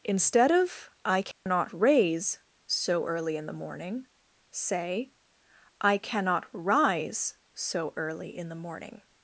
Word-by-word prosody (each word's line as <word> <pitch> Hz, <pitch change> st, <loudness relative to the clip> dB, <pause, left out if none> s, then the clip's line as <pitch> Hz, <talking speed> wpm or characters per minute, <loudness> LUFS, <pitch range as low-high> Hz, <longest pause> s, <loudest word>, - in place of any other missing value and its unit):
Instead 235 Hz, -, +5 dB
of 360 Hz, +1 st, +2 dB, 0.2 s
"I 190 Hz, +1 st, +3 dB
cannot 180 Hz, -3 st, -2 dB
raise 190 Hz, -, +4 dB, 0.3 s
so 175 Hz, -2 st, +1 dB
early 165 Hz, -1 st, -2 dB
in 155 Hz, 0 st, -7 dB
the -, -, -8 dB
morning," 215 Hz, +10 st, -8 dB, 0.4 s
say 190 Hz, +7 st, -3 dB, 0.7 s
"I 200 Hz, 0 st, +5 dB
cannot 195 Hz, -4 st, -1 dB
rise 205 Hz, -, +1 dB, 0.2 s
so 165 Hz, -4 st, -3 dB
early 160 Hz, 0 st, -6 dB
in 175 Hz, -1 st, -8 dB
the 165 Hz, -, -11 dB
morning." 175 Hz, +7 st, -12 dB
185 Hz, 125 wpm, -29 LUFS, 165-215 Hz, 0.7 s, Instead